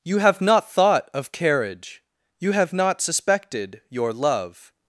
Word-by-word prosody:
"You 185 +4 -2
have 200 -2 +4
not 220 +2 +3
thought 195 +1 +3
of 140 -1 -7
carriage. 140 - -3 0.4
You 200 +3 -1
have 190 -3 +1
not 185 0 0
suspected 170 - -1
your 120 -3 -3
love. 115 -10 -4
180 Hz, 145 wpm, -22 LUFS, 125-200 Hz, 0.4 s, have